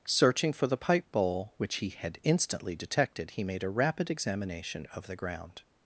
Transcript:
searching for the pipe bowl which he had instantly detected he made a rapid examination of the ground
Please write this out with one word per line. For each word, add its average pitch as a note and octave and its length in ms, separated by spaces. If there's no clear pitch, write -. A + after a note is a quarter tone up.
searching C#3+ 460
for C#3 160
the B2+ 100
pipe - 340
bowl F#2+ 460
which - 180
he G2+ 140
had - 340
instantly D#3 520
detected - 560
he A2 120
made F#2+ 200
a F#2+ 60
rapid C#3+ 400
examination G2 880
of F#2 120
the F#2+ 80
ground F2 460